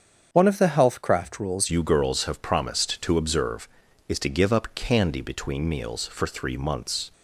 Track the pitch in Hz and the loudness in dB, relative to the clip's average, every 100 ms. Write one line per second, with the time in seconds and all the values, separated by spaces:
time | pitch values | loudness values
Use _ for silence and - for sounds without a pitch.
0 | _ _ _ 175 196 196 180 147 127 - | _ _ _ 4 4 4 2 6 4 4
1 | - 90 87 - 98 92 - 85 80 78 | 0 0 0 -8 -4 -2 0 0 4 2
2 | 65 65 - 73 - 85 64 - - - | 2 -2 -4 -6 0 0 0 -4 -4 -4
3 | - 82 80 76 62 57 - _ _ _ | 0 0 2 0 -2 -6 -14 _ _ _
4 | - 101 - 69 98 113 - - - 117 | -8 -4 -2 2 2 2 -2 -10 0 2
5 | 90 65 64 65 - 69 80 73 57 60 | 2 0 -6 -8 -6 -2 -2 -2 -4 -8
6 | - - 82 - - 62 71 67 - - | -10 -6 -6 -4 -6 -4 -4 -4 -6 -8
7 | - _ | -8 _